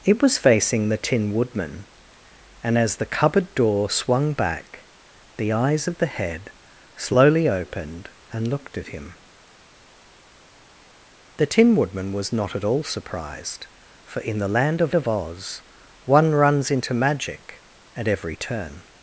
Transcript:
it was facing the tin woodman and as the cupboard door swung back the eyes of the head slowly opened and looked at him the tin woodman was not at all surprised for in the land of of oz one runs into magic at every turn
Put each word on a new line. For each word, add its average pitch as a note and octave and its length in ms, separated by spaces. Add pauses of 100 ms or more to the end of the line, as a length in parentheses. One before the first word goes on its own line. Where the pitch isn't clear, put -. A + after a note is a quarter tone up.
it G#3+ 180
was C4+ 160
facing A2 520
the G#2+ 80
tin G#2+ 340
woodman G2+ 540 (760)
and A#2 140
as A2+ 180
the A2+ 100
cupboard F3+ 500
door G#2 340
swung C#3 440
back - 520 (520)
the G#2+ 140
eyes C#3 360
of F3 100
the - 100
head F2+ 440 (440)
slowly D3+ 520
opened F2 640 (220)
and A2+ 160
looked C#3 300
at F2+ 100
him D2+ 280 (2250)
the D#3 80
tin A3+ 300
woodman F#2+ 380
was G2 180
not G#2+ 240
at G2 80
all B2 200
surprised - 840 (360)
for - 180
in G#2+ 180
the G2+ 80
land C#3+ 340
of E3 140
of C#3 140
oz F#2 540 (440)
one D3+ 260
runs D3 400
into B2+ 220
magic B2 680 (340)
at A2 120
every F#2 280
turn F2 480 (180)